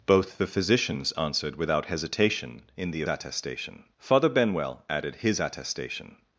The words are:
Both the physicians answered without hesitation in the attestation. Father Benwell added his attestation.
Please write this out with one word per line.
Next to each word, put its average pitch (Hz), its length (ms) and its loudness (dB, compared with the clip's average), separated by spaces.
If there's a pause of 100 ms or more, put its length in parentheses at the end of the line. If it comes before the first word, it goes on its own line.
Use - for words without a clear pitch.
Both 95 340 4
the 95 80 0
physicians 90 640 0
answered 76 440 -4
without 78 300 0
hesitation 80 760 -2 (120)
in 90 160 -6
the 78 160 -4
attestation. - 800 -8 (100)
Father 139 320 4
Benwell 92 580 0
added 73 280 -2
his 107 240 0
attestation. 67 800 -8 (200)